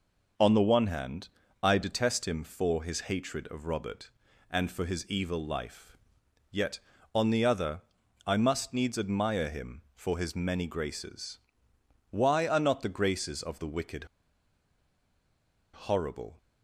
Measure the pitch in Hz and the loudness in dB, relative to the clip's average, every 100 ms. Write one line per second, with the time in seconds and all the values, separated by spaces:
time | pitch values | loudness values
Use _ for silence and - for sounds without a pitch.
0 | _ _ _ _ 104 107 101 117 107 80 | _ _ _ _ 6 8 6 6 4 -2
1 | 65 80 - _ _ _ 95 101 92 - | -6 -8 -12 _ _ _ 4 4 2 0
2 | 123 - - 82 76 - 90 82 82 80 | 0 0 -4 -4 -6 -2 0 0 -2 -8
3 | - 92 - 80 - 78 80 78 76 - | -4 -4 -4 -10 -10 -10 -4 -4 -4 -12
4 | - _ _ _ _ 90 90 - 87 90 | -16 _ _ _ _ -2 -2 -4 -4 -4
5 | - 101 87 85 76 71 62 - - - | -2 -4 -2 -4 -4 -6 -6 -16 -20 -20
6 | _ _ _ _ _ 98 101 - _ _ | _ _ _ _ _ -2 -2 -4 _ _
7 | _ 110 110 113 120 107 80 82 _ _ | _ 2 4 4 4 2 -2 -4 _ _
8 | _ _ - 101 120 135 - 123 127 113 | _ _ 0 4 4 2 -2 -2 0 0
9 | 98 101 107 104 78 71 64 60 _ _ | -2 0 0 0 -2 -4 -8 -12 _ _
10 | - 85 85 87 90 90 85 82 76 - | -4 -2 -2 -2 -2 -2 -2 -4 -4 -6
11 | - - - - _ _ _ _ _ _ | -12 -12 -14 -14 _ _ _ _ _ _
12 | _ 98 131 156 165 156 151 127 104 90 | _ 0 2 2 2 2 4 2 -2 2
13 | 98 92 - 71 78 76 80 80 80 76 | 2 2 -4 -6 -8 -6 -4 -4 -4 -10
14 | 80 _ _ _ _ _ _ _ _ _ | -12 _ _ _ _ _ _ _ _ _
15 | _ _ _ _ _ _ _ - - 101 | _ _ _ _ _ _ _ -16 0 0
16 | 76 62 57 - _ _ | 0 -6 -12 -14 _ _